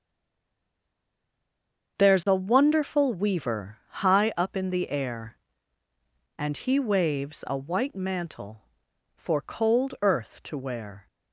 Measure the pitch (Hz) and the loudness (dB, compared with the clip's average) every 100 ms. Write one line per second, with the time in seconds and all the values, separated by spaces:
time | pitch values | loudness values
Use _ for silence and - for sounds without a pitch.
0 | _ _ _ _ _ _ _ _ _ _ | _ _ _ _ _ _ _ _ _ _
1 | _ _ _ _ _ _ _ _ _ - | _ _ _ _ _ _ _ _ _ 4
2 | 196 190 196 190 190 247 294 311 294 294 | 4 6 4 0 4 4 6 4 0 0
3 | 285 180 208 180 135 110 98 110 _ - | 2 0 0 0 -2 -4 -6 -16 _ -2
4 | 190 196 214 - 185 190 185 180 - 143 | 2 4 2 0 -4 -2 -2 -2 -2 -4
5 | 131 117 113 _ _ _ _ _ _ _ | -4 -6 -10 _ _ _ _ _ _ _
6 | _ _ _ - 147 147 - 277 240 196 | _ _ _ -6 -4 -4 -2 -2 2 2
7 | 165 143 143 - - 135 143 180 180 196 | 2 -2 -6 -8 -6 -6 -2 -4 -4 -4
8 | 185 185 170 - 104 110 _ _ _ _ | -4 -4 -6 -10 -12 -14 _ _ _ _
9 | _ _ - 151 - - 220 240 262 - | _ _ -2 -2 -2 -2 2 2 0 0
10 | 202 147 110 - - 143 131 120 104 98 | 2 2 -4 -18 -10 -8 -6 -6 -8 -14
11 | _ _ _ | _ _ _